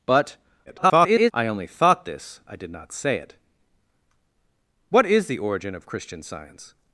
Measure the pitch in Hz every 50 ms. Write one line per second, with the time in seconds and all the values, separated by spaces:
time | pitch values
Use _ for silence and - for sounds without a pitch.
0 | _ - 127 143 147 - - _ _ _ _ _ _ - - - - 185 165 165
1 | 175 185 220 226 226 240 - 120 113 113 107 98 87 - - - 170 175 180 -
2 | - 85 76 69 - - - - _ - 104 87 92 85 85 82 - _ - -
3 | - 143 120 87 71 - - _ _ _ _ _ _ _ _ _ _ _ _ _
4 | _ _ _ _ _ _ _ _ _ _ _ _ _ _ _ _ _ _ - 240
5 | 247 185 208 220 185 - 127 82 101 104 101 92 92 101 92 85 _ - - 98
6 | - - - 80 78 - 92 78 76 73 92 92 - - _ _ _ _